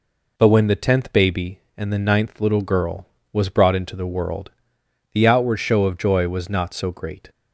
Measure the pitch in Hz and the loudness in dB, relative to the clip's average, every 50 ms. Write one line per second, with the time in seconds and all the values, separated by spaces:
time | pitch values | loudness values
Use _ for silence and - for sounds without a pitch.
0 | _ _ _ _ _ _ _ _ 113 107 107 110 107 104 101 - - - 127 131 | _ _ _ _ _ _ _ _ 4 6 6 4 4 2 -2 -2 0 0 0 0
1 | 127 - - 107 95 92 90 90 90 90 95 _ _ _ _ - 104 101 104 101 | -2 0 2 2 2 2 0 -4 -8 -8 -10 _ _ _ _ -10 -6 -4 -4 -2
2 | 101 107 104 104 110 110 _ - 107 107 107 104 98 - 98 92 85 85 87 92 | 0 2 2 2 0 -2 _ -4 -2 0 0 0 -2 -2 -2 -2 -2 -4 -8 -10
3 | - _ _ _ _ _ - 107 98 92 _ - 95 92 92 95 92 - - 92 | -16 _ _ _ _ _ -4 -4 -4 0 _ 4 4 4 4 0 -6 -8 -8 -8
4 | 92 90 90 92 85 85 85 87 87 - _ _ _ _ _ _ _ _ _ _ | -8 -6 -6 -6 -6 -6 -6 -8 -10 -14 _ _ _ _ _ _ _ _ _ _
5 | _ _ _ 107 110 113 120 127 123 123 113 101 - - 117 104 98 95 90 - | _ _ _ 2 4 4 4 2 0 -2 -4 -4 -2 0 0 2 2 0 -2 -2
6 | - 101 95 92 90 87 90 92 87 90 104 95 90 98 - - - 90 87 - | 0 0 2 2 0 -2 -4 -6 -6 -4 -4 -4 -4 -6 -8 -8 -8 -8 -6 -8
7 | - 82 87 95 - - _ _ _ _ | -10 -10 -10 -14 -20 -20 _ _ _ _